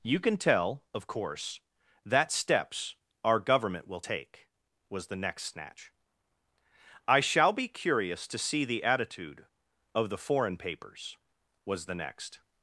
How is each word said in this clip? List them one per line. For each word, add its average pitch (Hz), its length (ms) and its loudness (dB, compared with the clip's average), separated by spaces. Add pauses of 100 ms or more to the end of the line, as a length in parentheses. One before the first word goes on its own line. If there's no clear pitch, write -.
"You 131 160 2
can 214 180 2
tell, 113 460 2 (100)
of 110 140 -6
course, - 520 -6 (460)
that 127 260 2
steps - 640 0 (280)
our 113 160 4
Government 104 480 0
will 90 140 -8
take," - 500 -8 (400)
was 95 200 -8
the 98 80 -6
next 92 280 -6
snatch. - 480 -14 (1120)
"I 135 140 6
shall 165 320 4
be 254 160 -4
curious 101 600 -2
to 110 100 -8
see 151 260 -2
the 117 200 0
attitude 110 600 0 (480)
of 110 140 2
the 98 100 -4
foreign 117 380 0
papers," - 600 -10 (480)
was 98 220 -4
the 92 80 -6
next. - 440 -10 (240)